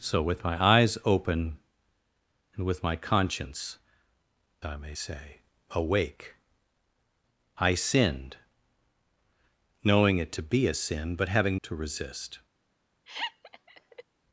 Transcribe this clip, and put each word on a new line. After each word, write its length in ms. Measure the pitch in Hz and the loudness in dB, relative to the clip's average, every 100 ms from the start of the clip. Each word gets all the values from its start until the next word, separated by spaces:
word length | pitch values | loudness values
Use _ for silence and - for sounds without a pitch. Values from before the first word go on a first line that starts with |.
So, 160 | - 90 | 0 0
with 200 | 80 90 | 0 -2
my 140 | 87 85 | -4 2
eyes 380 | 95 113 117 - | 6 8 6 2
open, 520 | 117 95 - 82 82 73 _ _ _ _ _ _ _ _ _ | 2 2 2 -2 -2 -8 _ _ _ _ _ _ _ _ _
and 100 | - | -6
with 160 | 92 90 | -4 -2
my 140 | 85 | -2
conscience, 800 | 82 - 107 92 - 69 69 - - _ _ _ _ _ _ _ _ | -4 0 2 2 -4 -10 -10 -12 -14 _ _ _ _ _ _ _ _
I 140 | 80 73 | -10 -10
may 180 | 73 | -10
say, 460 | 76 - 76 73 - _ _ _ | -12 -10 -12 -14 -20 _ _ _
awake, 640 | 87 82 101 76 - - _ _ _ _ _ _ _ _ _ _ _ _ - | -2 2 2 0 -6 -20 _ _ _ _ _ _ _ _ _ _ _ _ 0
I 160 | 92 | 0
sinned, 640 | 90 - 135 101 65 65 - _ _ _ _ _ _ _ _ _ _ _ _ _ _ | 2 2 2 2 0 -10 -18 _ _ _ _ _ _ _ _ _ _ _ _ _ _
knowing 360 | 104 101 101 92 | 4 6 6 4
it 120 | 78 | -2
to 100 | - | -6
be 240 | 80 123 110 | -2 0 2
a 80 | 78 | 0
sin 400 | - 78 80 87 | -4 -4 -4 -4
but 120 | 92 | 2
having 320 | 107 98 95 | 2 2 -2
to 120 | - 80 | -4 -8
resist. 640 | 78 - 67 - - - _ _ _ _ _ _ - - - _ - - _ - _ - - _ _ | -8 -8 -10 -12 -14 -16 _ _ _ _ _ _ -18 -10 -10 _ -20 -20 _ -20 _ -20 -20 _ _